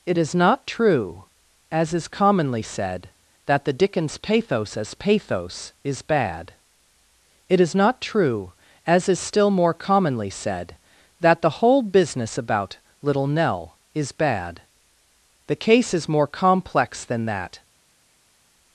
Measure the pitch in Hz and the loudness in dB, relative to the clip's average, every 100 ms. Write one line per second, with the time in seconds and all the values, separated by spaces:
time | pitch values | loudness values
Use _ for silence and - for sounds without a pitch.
0 | - 175 156 175 180 262 - - 226 147 | -2 -2 0 2 4 2 -4 0 2 2
1 | 95 92 - _ _ _ _ 160 160 170 | 0 -10 -20 _ _ _ _ -2 -2 -4
2 | - - 202 196 143 117 107 - 95 90 | -8 2 2 4 0 -4 -6 -6 -6 -6
3 | - _ _ _ - 143 - 131 196 196 | -12 _ _ _ -2 0 0 0 0 0
4 | 156 - - 220 - 120 104 113 107 - | -6 -8 -2 -2 0 -4 -4 -8 -10 -6
5 | 190 214 - 101 87 - - _ 139 131 | 0 0 0 -6 -6 -14 -16 _ -8 -8
6 | - 151 107 80 87 _ _ _ _ _ | -2 -2 -2 -6 -14 _ _ _ _ _
7 | _ _ _ _ _ 175 165 190 202 254 | _ _ _ _ _ 2 2 2 2 0
8 | - 220 156 110 90 _ _ _ - 180 | -4 0 0 0 -6 _ _ _ 0 2
9 | 185 175 - 208 202 190 170 160 - 196 | 2 -2 0 2 2 4 2 0 0 2
10 | 170 120 101 - - 90 87 - _ _ | 2 -2 -6 -8 -6 -6 -10 -16 _ _
11 | _ _ 165 170 165 - 233 277 214 190 | _ _ 2 4 2 2 4 4 4 2
12 | 165 131 110 - 117 110 98 - _ _ | 2 -2 -6 -6 -2 -2 -2 -12 _ _
13 | 143 139 139 151 151 92 82 _ _ 151 | -2 0 0 0 0 -2 -8 _ _ -8
14 | 143 - 151 104 87 85 _ _ _ _ | -8 -2 -2 -2 -6 -12 _ _ _ _
15 | _ _ _ _ - 151 - 233 - 175 | _ _ _ _ -8 -4 4 4 4 -2
16 | 147 151 143 - 185 190 - 151 123 - | 0 0 0 2 2 2 2 -2 -2 -6
17 | - 117 113 101 87 - _ _ _ _ | -6 -4 -4 -6 -8 -14 _ _ _ _
18 | _ _ _ _ _ _ _ | _ _ _ _ _ _ _